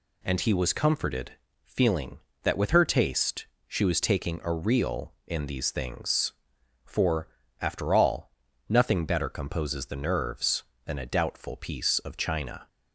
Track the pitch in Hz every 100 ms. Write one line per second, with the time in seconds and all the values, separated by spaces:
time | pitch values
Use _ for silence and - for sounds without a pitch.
0 | _ _ - 92 - 92 87 - 151 156
1 | 78 65 62 - _ _ _ - 123 85
2 | 65 - _ _ 98 - 101 175 165 135
3 | 80 - - - - _ _ - 98 85
4 | - 98 - 82 87 82 92 127 71 60
5 | 76 _ - 82 69 69 - - 64 57
6 | - - - _ _ _ _ _ - -
7 | 92 80 78 _ _ _ 82 - 76 101
8 | 78 57 - _ _ _ _ 113 - 95
9 | 80 82 69 - 69 85 73 71 - 71
10 | 76 90 60 57 - - - _ - 71
11 | 64 87 82 - - 65 - 69 - -
12 | - 69 - 78 65 - - _ _